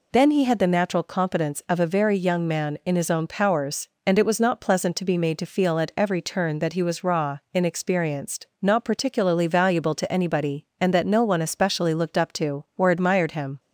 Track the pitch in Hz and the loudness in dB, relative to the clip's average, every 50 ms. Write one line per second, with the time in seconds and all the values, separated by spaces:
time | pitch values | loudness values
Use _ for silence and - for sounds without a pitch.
0 | _ _ - 233 277 294 294 294 269 247 247 196 190 180 180 175 180 - - 175 | _ _ 4 4 4 6 4 4 2 2 2 2 2 2 2 0 0 0 -2 -4
1 | 165 - - 190 185 185 - 165 160 147 143 - _ - 175 170 175 160 180 196 | -4 -2 -2 -2 -2 -2 0 -2 -2 -2 -4 -8 _ -4 0 0 0 0 2 0
2 | 214 214 202 196 175 180 175 175 170 165 156 156 151 147 147 - _ 185 180 175 | 2 2 0 0 0 0 0 0 -2 -2 -2 -2 -2 -4 -6 -6 _ 0 0 0
3 | 165 - 170 160 165 - - - 208 202 180 151 139 143 147 - - _ _ _ | 0 0 0 -2 -2 -6 -2 -2 0 0 2 0 -2 -4 -6 -8 -10 _ _ _
4 | _ 196 190 208 208 220 214 - 226 233 - _ - - 190 180 - 180 165 - | _ 2 2 2 2 2 2 0 0 0 0 _ 0 0 0 2 0 -2 -4 -2
5 | 190 185 180 175 170 160 160 - 175 - - - 190 175 160 160 160 156 _ - | -2 0 0 0 0 0 -2 -4 -8 -6 -2 0 0 2 2 0 -2 -2 _ -2
6 | 202 196 196 170 - - - 190 175 160 151 151 165 165 165 185 175 170 165 - | -2 0 -2 -4 -4 -4 -4 -2 -2 -2 -2 -2 -4 -2 -2 -2 -2 -2 -4 -2
7 | - 180 175 165 151 143 139 143 _ _ - 185 175 170 - - - - 185 180 | -2 0 0 0 0 -2 -6 -10 _ _ -2 0 0 0 -2 -4 -4 -2 0 0
8 | 170 156 143 139 139 - - - - _ _ _ - 190 208 240 _ - 214 - | 0 -2 -2 -4 -6 -10 -12 -12 -12 _ _ _ 0 2 2 2 _ -2 -4 -2
9 | - 262 - - 196 185 170 170 170 165 170 175 180 190 180 165 151 160 151 - | -2 -4 -2 0 0 2 2 2 0 2 2 2 4 4 2 2 0 0 -2 -2
10 | - - 170 185 180 165 160 147 143 143 143 147 _ _ _ _ 180 185 180 180 | -4 -2 0 -2 0 0 0 -2 -2 -2 -4 -6 _ _ _ _ 0 2 2 2
11 | - 185 208 220 240 214 185 165 160 160 - _ 196 196 - - 180 165 160 160 | 2 2 2 2 2 2 0 0 0 -4 0 _ 0 0 0 -2 0 0 0 0
12 | 170 156 - 180 165 _ _ - 165 147 143 143 - _ _ - 185 185 175 170 | -2 -2 0 -2 -2 _ _ -4 -4 -4 -4 -6 -10 _ _ 0 2 2 2 2
13 | 180 180 190 190 170 151 - 160 143 135 139 135 _ _ | 2 2 2 2 0 0 -4 -6 -8 -8 -10 -12 _ _